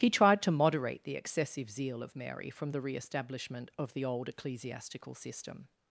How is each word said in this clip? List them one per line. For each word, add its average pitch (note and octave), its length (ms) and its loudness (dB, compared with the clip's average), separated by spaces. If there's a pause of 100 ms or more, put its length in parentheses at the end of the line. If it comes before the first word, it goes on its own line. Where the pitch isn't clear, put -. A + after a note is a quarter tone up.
He A#3+ 80 8
tried G3+ 320 8
to - 80 4
moderate D3 540 4
the C#3 120 -6
excessive C#3 540 -4
zeal B2 320 -6
of B2 140 -10
Mary B2+ 340 -8
from C#3+ 220 -6
the C#3 100 -2
re C3 140 -6
establishment B2+ 800 -8
of C#3+ 160 -6
the C3+ 100 -2
old B2+ 260 -2
ecclesiastical B2 840 -10
system. - 540 -12 (240)